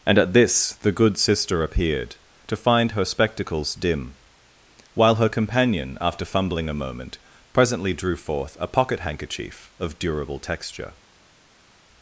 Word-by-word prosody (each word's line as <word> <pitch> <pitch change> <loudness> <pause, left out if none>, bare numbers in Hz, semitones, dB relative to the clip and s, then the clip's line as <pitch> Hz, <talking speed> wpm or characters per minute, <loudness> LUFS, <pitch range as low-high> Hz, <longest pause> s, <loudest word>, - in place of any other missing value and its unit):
And - - +5
at 90 - +4
this 120 -4 +6
the 105 - 0
good 105 +1 +3
sister 100 -6 +3
appeared 80 -1 -2 0.3
to 110 - -3
find 115 +1 +3
her 100 -3 0
spectacles 100 -7 -1
dim; 70 -7 -3 0.8
while 115 0 +6
her 110 -1 +3
companion, 110 - 0
after - - -2
fumbling 90 -4 -2
a 75 -1 -5
moment, 65 -1 -9 0.3
presently 120 -7 +3
drew 90 +2 -3
forth - - -6
a - - -4
pocket - - 0
handkerchief - - -9
of 85 -2 -7
durable 75 -5 -4
texture. - - -8
95 Hz, 140 wpm, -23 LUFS, 80-110 Hz, 0.8 s, this